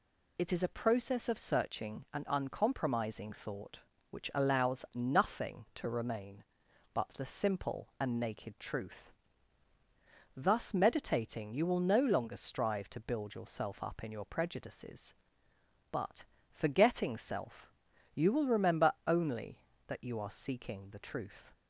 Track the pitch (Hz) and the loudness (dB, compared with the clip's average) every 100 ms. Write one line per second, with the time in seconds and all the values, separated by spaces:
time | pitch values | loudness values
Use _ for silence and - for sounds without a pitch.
0 | _ _ _ - 175 175 180 - 226 240 | _ _ _ -4 0 2 0 2 4 4
1 | - 247 - 220 - 135 - - 107 110 | 2 0 0 0 2 2 2 -6 -6 -8
2 | - 139 - 139 139 - 233 269 151 117 | -8 -8 0 0 0 2 2 2 0 2
3 | 110 110 107 104 - 101 - - _ _ | 0 -4 -8 -8 -8 -8 -10 -16 _ _
4 | _ - - - 139 135 127 131 - 120 | _ -10 -4 0 2 4 2 0 -6 -4
5 | 123 160 208 - 107 98 110 - 120 117 | 2 4 2 -4 -6 -6 -14 -8 -4 -4
6 | 120 110 98 101 - _ _ _ _ - | -2 -6 -8 -16 -20 _ _ _ _ -4
7 | - - 131 - 202 185 - 101 101 _ | -4 -4 -4 0 0 0 -4 -6 -10 _
8 | 131 120 117 107 - - - 139 95 - | -2 0 -2 -6 -12 -12 -6 -4 -4 -14
9 | - - _ _ _ _ _ _ _ _ | -20 -20 _ _ _ _ _ _ _ _
10 | _ - - - 151 226 - 185 202 277 | _ -20 -18 -2 2 2 2 6 6 4
11 | - 131 110 117 104 120 160 180 180 214 | 0 0 0 -6 -6 -2 2 4 6 6
12 | 277 160 113 113 - - 113 104 101 - | 6 2 0 -2 -2 2 0 0 -4 -8
13 | - 117 104 104 104 - 107 - 101 - | -4 -4 -4 -8 -6 -4 -4 -4 -8 -6
14 | 110 107 98 - 175 123 - - - - | -8 -8 -6 -4 -2 -4 -8 -10 -10 -10
15 | - - _ _ _ _ _ _ _ 143 | -12 -16 _ _ _ _ _ _ _ -6
16 | - - - _ _ - 156 135 233 - | -6 -10 -18 _ _ -2 0 6 6 6
17 | 143 110 - 95 - - - _ _ _ | -4 -2 -4 -4 -6 -16 -20 _ _ _
18 | _ - 170 277 277 226 185 165 156 - | _ 2 4 4 4 4 4 6 4 4
19 | - 170 156 113 107 - _ _ - - | 2 2 2 -2 -6 -12 _ _ -10 -8
20 | 123 113 104 - - 123 - 98 98 104 | -4 -4 -2 0 0 -2 -6 -8 -10 -12
21 | - 131 98 - - - | -8 -8 -8 -14 -20 -20